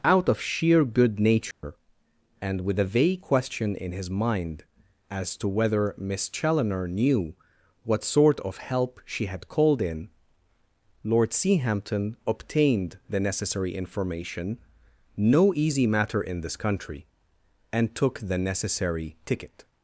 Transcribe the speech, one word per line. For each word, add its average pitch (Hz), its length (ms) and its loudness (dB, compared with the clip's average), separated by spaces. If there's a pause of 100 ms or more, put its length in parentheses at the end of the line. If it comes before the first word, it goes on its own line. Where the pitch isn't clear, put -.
Out 180 240 4
of 117 140 2
sheer 165 420 4
good 117 360 2
nature, 107 560 2 (680)
and 95 200 -4
with 95 180 0
a 98 60 4
vague 147 380 2
question 120 560 -2
in 90 180 -6
his 92 180 -6
mind 95 540 -2 (440)
as 95 280 -6
to 104 100 -4
whether 104 500 0
Miss 98 320 -6
Challoner 110 580 -2
knew 98 460 0 (500)
what 110 220 -2
sort 147 360 4
of 95 180 -8
help 127 480 -4
she - 180 -6
had 95 240 -10
called 151 320 2
in, 85 280 -4 (960)
Lord 113 260 2
Seahampton 113 840 0 (100)
obtained 110 720 0 (100)
the 98 120 -2
necessary 95 520 -2
information 92 880 -6 (560)
no 147 400 4
easy 143 320 2
matter 107 340 0
in 90 200 -4
this 80 160 -8
country 90 500 -4 (640)
and 113 240 0
took - 240 0
the 92 200 -2
necessary 90 760 -4 (100)
ticket. - 400 -6 (200)